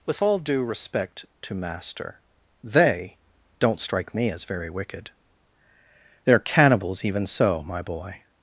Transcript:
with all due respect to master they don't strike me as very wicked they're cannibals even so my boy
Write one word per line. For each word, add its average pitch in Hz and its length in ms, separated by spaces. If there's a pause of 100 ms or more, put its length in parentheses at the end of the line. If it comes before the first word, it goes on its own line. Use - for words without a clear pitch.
with - 160
all 202 180
due 143 240
respect 110 600 (160)
to - 120
master 87 680 (420)
they 107 560 (400)
don't 113 220
strike - 340
me 113 160
as 85 140
very 85 260
wicked - 400 (1160)
they're 123 140
cannibals 104 640
even 101 240
so 90 360
my 87 200
boy 90 400 (200)